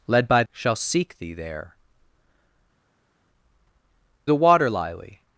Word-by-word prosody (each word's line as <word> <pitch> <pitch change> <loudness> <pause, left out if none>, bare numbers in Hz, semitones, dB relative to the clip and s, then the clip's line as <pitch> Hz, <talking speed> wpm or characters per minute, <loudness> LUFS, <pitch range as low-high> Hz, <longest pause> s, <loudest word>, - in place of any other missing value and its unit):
Led 120 +2 +3
by 120 0 +5
shall 115 -3 -2
seek 175 +10 -2
thee 85 -1 -12
there. 80 -2 -12 2.5
THE 150 0 +3
WATER 170 -3 +5
LILY. 85 -6 -8
120 Hz, 100 wpm, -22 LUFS, -, 2.5 s, by